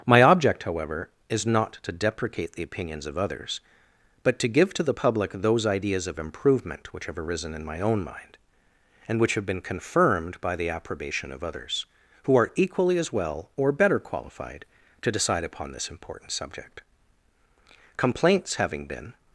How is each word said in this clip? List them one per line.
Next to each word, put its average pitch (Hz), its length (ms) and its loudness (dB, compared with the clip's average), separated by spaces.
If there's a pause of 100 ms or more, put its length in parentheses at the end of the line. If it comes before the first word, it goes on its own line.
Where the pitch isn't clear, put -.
My 120 160 10
object, 143 420 6
however, 80 460 -6 (200)
is 107 160 -2
not 113 360 2
to - 100 -8
deprecate 104 640 -4
the 87 100 -8
opinions 78 420 -8
of 76 120 -6
others, - 420 -4 (640)
but 123 160 2
to 127 80 0
give 156 280 4
to 175 80 -2
the 139 100 0
public 110 400 0
those 107 340 2
ideas 98 420 0
of 82 120 -8
improvement 85 760 0
which - 120 -12
have 82 120 -8
arisen 80 360 -6
in 78 120 -8
my 78 140 -8
own 104 240 2
mind, - 340 -12 (680)
and 113 120 0
which 113 160 4
have 104 100 -2
been 95 160 -4
confirmed 90 800 0
by 90 140 -2
the 85 140 -2
approbation 73 600 -6
of 67 120 -10
others, - 420 -8 (380)
who 131 120 4
are 117 200 6
equally 180 420 2
as 160 160 -4
well 82 420 -2
or 139 160 2
better 147 280 2
qualified - 680 -10 (360)
to 117 100 0
decide 95 320 0
upon 76 280 -10
this - 180 -8
important - 420 -14
subject. - 500 -10 (1160)
Complaints 165 580 2
having 76 300 -2
been 71 300 -12 (180)